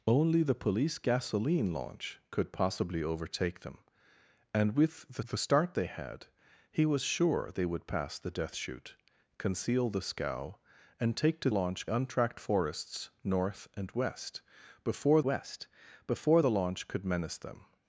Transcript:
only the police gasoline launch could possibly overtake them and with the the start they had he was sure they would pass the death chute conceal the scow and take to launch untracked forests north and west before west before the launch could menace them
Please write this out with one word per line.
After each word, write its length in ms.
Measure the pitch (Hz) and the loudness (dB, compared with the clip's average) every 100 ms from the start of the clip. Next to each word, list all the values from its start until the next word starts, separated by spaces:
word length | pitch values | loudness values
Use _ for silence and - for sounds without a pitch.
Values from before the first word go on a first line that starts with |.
| - | 4
only 340 | 127 160 165 | 4 4 4
the 140 | 151 | 2
police 420 | 127 110 98 156 - | 2 2 2 0 0
gasoline 720 | 131 123 - 104 120 170 101 | 0 0 0 -2 2 2 0
launch 460 | 76 60 - - - _ | -2 -6 -8 -12 -12 _
could 200 | - 87 | -4 -4
possibly 520 | - 95 - 90 85 | 0 0 0 -2 0
overtake 560 | 78 82 82 - 90 - | -2 -2 -6 -2 -2 -2
them 240 | - - _ _ _ _ _ _ _ | -16 -16 _ _ _ _ _ _ _
and 240 | 107 107 | 2 2
with 320 | 123 156 - - | 4 2 0 -12
the 140 | - | -10
the 140 | - | -6
start 400 | 107 - 143 175 | -4 2 2 4
they 120 | 127 87 | -2 -2
had 400 | - 65 57 - _ _ - _ | -4 -10 -12 -16 _ _ -20 _
he 160 | - 156 | 0 2
was 160 | 139 | 2
sure 480 | - - 170 95 - | 0 2 2 2 -2
they 140 | - | -2
would 240 | 87 85 - | -2 -2 -4
pass 300 | 85 69 - | -4 -4 -6
the 120 | - | -6
death 240 | 90 80 | -4 -4
chute 400 | - - 64 - - _ _ _ _ | -6 -8 -10 -14 -20 _ _ _ _
conceal 520 | 101 92 - 123 123 | -2 -2 0 0 0
the 100 | 101 | -2
scow 580 | - - 71 64 73 98 _ - - _ | -4 -4 -4 -4 -8 -12 _ -20 -20 _
and 160 | 117 113 | -2 2
take 240 | 156 165 | 0 2
to 100 | 135 | 2
launch 380 | 104 90 92 - | 2 0 -2 -2
untracked 520 | 113 131 - 120 - | -2 0 0 0 -2
forests 720 | - 101 78 - - - - _ | 0 2 2 -4 -10 -12 -12 _
north 460 | 98 92 92 - - | -2 0 0 -4 -12
and 180 | - 95 | -8 -6
west 480 | 117 123 - - - _ - - - | -2 -4 -4 -14 -14 _ -20 -20 -6
before 380 | - - 143 156 | -4 0 4 4
west 440 | 135 127 - - - _ - - | 4 -2 -6 -16 -18 _ -20 -16
before 360 | - 117 - 165 | -4 -2 6 6
the 100 | 143 | 6
launch 380 | 107 90 92 - | 4 2 -2 -6
could 160 | 98 | -4
menace 340 | 95 87 82 - | 0 -2 -2 -8
them 280 | - - - _ | -12 -14 -20 _